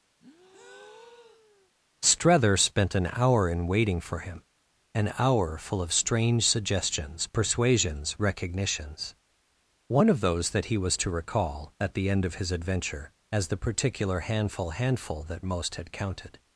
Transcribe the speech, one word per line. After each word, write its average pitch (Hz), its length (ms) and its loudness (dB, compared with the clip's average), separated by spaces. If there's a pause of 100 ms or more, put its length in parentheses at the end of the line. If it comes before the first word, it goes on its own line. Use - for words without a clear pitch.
(2000)
Strether 127 560 4
spent - 380 2
an 92 180 2
hour 117 360 4
in 85 180 0
waiting 95 340 2
for - 200 -8
him, 85 220 -12 (520)
an 101 240 0
hour 107 400 2
full 95 240 -4
of 87 100 -4
strange 117 540 2
suggestions, 87 800 -2
persuasions, 104 920 0
recognitions; 92 960 -4 (720)
one 165 220 6
of 147 120 4
those 87 300 2
that 92 160 0
he 110 100 0
was 92 220 0
to 98 120 -2
recall, 82 720 -4
at 98 140 -2
the 98 160 0
end 98 140 2
of 85 100 -4
his 90 160 -4
adventure, 85 640 -4 (200)
as 104 140 0
the 104 100 -2
particular 101 640 0
handful 104 500 -2
handful 92 520 -2
that 82 200 -8
most 92 340 -4
had 90 140 -10
counted. - 480 -8 (160)